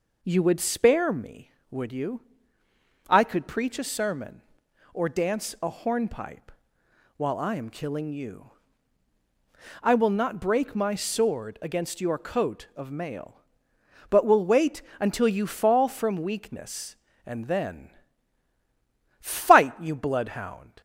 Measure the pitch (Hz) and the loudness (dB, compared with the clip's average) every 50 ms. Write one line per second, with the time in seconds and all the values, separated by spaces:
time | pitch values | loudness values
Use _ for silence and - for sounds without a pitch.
0 | _ _ _ _ _ 185 170 185 165 180 180 - - - - - - 233 277 339 | _ _ _ _ _ 0 2 4 4 4 2 2 0 -4 0 6 6 6 6 6
1 | 349 320 208 135 101 - - - 151 _ _ _ _ _ - 131 127 113 127 131 | 2 0 -2 -4 -6 -10 -14 -18 -20 _ _ _ _ _ -8 -6 -6 -6 -6 -6
2 | 139 190 254 233 _ _ _ _ _ _ _ _ _ _ _ _ _ _ _ _ | -6 -6 -6 -8 _ _ _ _ _ _ _ _ _ _ _ _ _ _ _ _
3 | _ - 180 196 233 - - 175 143 - - 220 240 254 - - 262 - - - | _ 4 6 6 6 4 -2 -4 -4 -4 -4 -4 -4 -4 -4 -6 -8 -6 -4 -4
4 | 214 214 175 139 113 - - - _ _ _ _ _ _ _ _ _ _ - - | -4 -4 -4 -6 -8 -12 -14 -20 _ _ _ _ _ _ _ _ _ _ -4 -2
5 | 170 165 - 185 170 180 214 220 - - - _ - 175 - - - 233 233 240 | -2 -2 0 0 0 0 -2 -4 -6 -10 -8 _ -6 -6 -6 -4 -4 -2 -2 0
6 | 233 208 - - - - - - _ - - _ _ _ _ _ _ _ _ _ | -2 -4 -6 -10 -12 -12 -14 -20 _ -20 -20 _ _ _ _ _ _ _ _ _
7 | _ _ _ - 147 143 127 98 143 196 220 180 117 113 - - 156 147 143 151 | _ _ _ -4 -2 -2 -2 -2 -2 -4 -4 -4 -6 -8 -10 -8 -6 -4 -4 -4
8 | 156 151 147 143 139 110 - - - - _ _ _ _ _ _ _ _ _ _ | -6 -6 -6 -6 -8 -10 -10 -14 -18 -20 _ _ _ _ _ _ _ _ _ _
9 | _ _ _ _ _ _ _ _ _ _ _ _ - - - - - 220 247 233 | _ _ _ _ _ _ _ _ _ _ _ _ -20 -20 -20 -2 2 4 4 6
10 | 226 214 196 202 233 - - 165 175 185 214 262 277 - - 208 202 208 208 190 | 4 2 2 0 -2 -2 -4 -4 0 0 2 2 0 -2 -2 -2 -2 -2 -2 -4
11 | - - - - 226 220 160 123 107 107 107 - - 160 - 175 170 - - - | -4 -4 0 2 2 2 2 -2 -6 -10 -12 -10 -10 -4 -2 -4 -4 -4 -6 -4
12 | 180 170 156 147 - - - 240 208 135 104 - - _ _ 143 139 131 143 156 | -2 -2 -2 -2 -6 -4 -2 0 0 0 -2 -8 -16 _ _ -14 -12 -10 -8 -8
13 | 175 156 113 90 - - - _ _ _ _ _ _ _ _ _ _ _ _ - | -8 -8 -8 -10 -12 -14 -20 _ _ _ _ _ _ _ _ _ _ _ _ -20
14 | - - - 202 - 220 214 214 185 175 220 262 330 285 - - - - - - | -4 6 6 6 8 8 6 6 6 6 6 6 6 4 0 -4 -18 -20 -6 -2
15 | 208 202 - - 240 226 196 196 208 180 - - - 214 233 254 269 247 - - | -2 -2 2 2 2 2 2 0 -2 -4 -2 2 4 6 6 6 4 2 -2 -2
16 | 233 220 196 170 156 190 214 202 - - - 101 - - - - - - - _ | -2 -2 -2 -2 -4 -4 -6 -8 -10 -12 -12 -12 -12 -12 -12 -12 -12 -14 -16 _
17 | _ _ _ _ _ - 120 117 113 127 175 196 156 101 87 73 65 - _ _ | _ _ _ _ _ -10 -10 -8 -4 -2 -2 -2 -2 -4 -8 -12 -18 -20 _ _
18 | _ _ _ _ _ _ _ _ _ _ _ _ _ _ _ _ _ _ _ _ | _ _ _ _ _ _ _ _ _ _ _ _ _ _ _ _ _ _ _ _
19 | _ _ _ _ - - - - - - 339 247 147 131 - - 170 160 156 131 | _ _ _ _ -10 -10 -8 -6 2 6 6 6 6 2 -6 -8 -8 -6 -6 -4
20 | - 143 135 123 117 113 - 123 101 90 - - - 117 _ - | -4 -2 -2 -2 -4 -4 -8 -10 -10 -12 -12 -16 -20 -20 _ -20